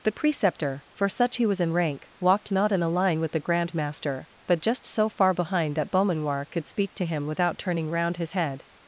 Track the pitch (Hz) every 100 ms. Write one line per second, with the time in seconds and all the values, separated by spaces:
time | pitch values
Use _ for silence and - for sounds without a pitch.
0 | 220 - 302 294 190 - 147 135 - -
1 | 196 - 247 - 226 185 165 165 165 139
2 | - - 180 202 - 190 208 190 170 175
3 | 190 160 160 156 165 170 170 165 147 151
4 | 147 131 - - - 170 214 247 - -
5 | 214 - 190 185 165 185 156 147 147 185
6 | 202 160 151 139 143 170 - - 196 -
7 | 170 156 147 156 175 156 196 170 156 170
8 | 170 170 165 190 156 135 - -